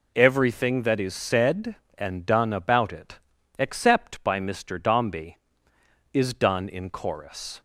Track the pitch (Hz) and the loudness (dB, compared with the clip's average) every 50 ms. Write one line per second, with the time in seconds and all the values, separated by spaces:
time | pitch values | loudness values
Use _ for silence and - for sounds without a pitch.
0 | _ _ _ 117 120 131 131 135 131 123 107 - 135 123 127 127 113 117 110 104 | _ _ _ 6 6 6 6 4 2 2 0 0 -2 -2 0 0 0 0 0 0
1 | 98 95 - - - - - 117 117 135 165 202 220 240 208 _ _ _ _ - | -2 -6 -6 -8 -4 0 2 4 4 4 2 -2 -6 -10 -12 _ _ _ _ -8
2 | 101 95 92 90 87 - 110 113 117 110 104 95 90 - 120 123 113 92 87 80 | -6 -6 -6 -6 0 2 2 2 2 0 -2 -4 0 2 2 2 2 -2 -6 -14
3 | - _ - _ _ _ _ _ _ _ _ - 135 - - - - 240 240 240 | -16 _ -20 _ _ _ _ _ _ _ _ -6 -6 -6 -4 0 2 4 4 4
4 | - - - - - 104 95 98 95 98 98 - - - 95 85 - 113 110 120 | 0 -10 -20 -4 -2 -2 -2 -2 -4 -6 -6 -8 -8 -10 -10 -2 0 2 2 2
5 | 120 107 85 82 80 85 - _ _ _ _ _ _ _ _ _ _ _ _ _ | 0 -2 -6 -8 -10 -12 -16 _ _ _ _ _ _ _ _ _ _ _ _ _
6 | _ _ - 135 127 127 120 _ 117 101 95 92 92 98 85 92 92 92 - - | _ _ 0 0 0 0 0 _ 2 2 2 2 -4 -6 -8 -8 -10 -8 -10 -6
7 | - 95 78 76 73 - - - - - - - | -6 -6 -6 -6 -12 -16 -16 -14 -14 -14 -14 -14